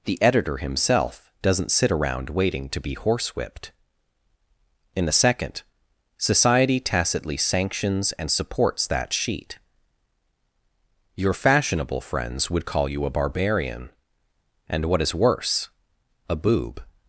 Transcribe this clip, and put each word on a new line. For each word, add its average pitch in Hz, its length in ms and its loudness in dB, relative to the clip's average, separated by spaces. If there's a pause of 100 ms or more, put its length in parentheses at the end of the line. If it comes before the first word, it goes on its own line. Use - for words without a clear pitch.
The 95 160 0
editor 110 360 4
himself 69 720 0 (100)
doesn't 95 300 2
sit - 200 2
around 67 380 -2
waiting 76 400 0
to - 100 -6
be 71 160 -6
horsewhipped. - 760 -4 (1200)
In 92 100 2
the 78 60 0
second, - 520 0 (540)
society 127 640 4
tacitly 80 580 -2
sanctions 98 760 0
and 80 180 -6
supports - 560 0
that 64 260 -2
sheet. - 460 -6 (1600)
Your 95 180 2
fashionable 78 680 2
friends 62 480 -4
would 85 160 0
call 71 240 0
you 71 160 -2
a 69 40 -2
barbarian 71 800 -2 (800)
and 80 180 -2
what 85 160 2
is - 120 -2
worse - 560 0 (580)
a 82 80 0
boob." 78 460 0 (260)